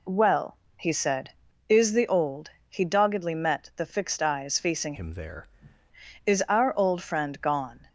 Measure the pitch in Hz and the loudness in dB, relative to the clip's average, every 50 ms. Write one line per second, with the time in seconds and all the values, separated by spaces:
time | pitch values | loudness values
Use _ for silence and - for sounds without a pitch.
0 | _ 185 185 196 220 202 165 143 147 - - _ _ _ _ - - 170 151 - | _ -2 2 4 4 6 4 4 0 -4 -12 _ _ _ _ -4 -2 -2 -2 0
1 | - 151 135 131 131 - _ _ _ _ _ _ _ - 214 220 233 214 208 240 | 0 -2 -2 -2 -4 -10 _ _ _ _ _ _ _ 4 4 6 6 4 2 0
2 | 240 - 185 180 160 143 135 143 156 - - _ _ _ - - 190 165 175 202 | 2 2 2 2 2 0 -4 -8 -14 -18 -20 _ _ _ -2 -2 -2 2 4 2
3 | 208 208 208 202 170 170 160 160 160 160 147 - - - _ - 165 - - 208 | 2 2 0 -2 -4 -4 -4 -2 0 0 0 -2 -4 -16 _ -8 -8 -4 -4 -4
4 | 185 - - - 160 156 147 139 139 143 - - - 175 160 - 131 104 95 92 | -4 -4 -4 -2 0 -2 -2 -2 -6 -6 -6 -2 -2 -2 -4 -2 -6 -8 -8 -8
5 | 87 82 82 - 80 80 82 - - _ _ _ - - - _ _ _ _ - | -10 -10 -10 -10 -12 -12 -12 -16 -16 _ _ _ -20 -20 -20 _ _ _ _ -20
6 | - - - - - - 202 185 - - 208 220 254 269 - - 196 185 180 175 | -20 -20 -20 -6 0 0 0 0 2 2 2 2 2 2 2 2 2 2 0 -2
7 | - - 175 156 147 143 139 - - 151 147 143 135 120 117 - - - | -4 -4 -4 -2 -2 -4 -6 -4 -2 0 0 0 -2 -6 -12 -20 -20 -20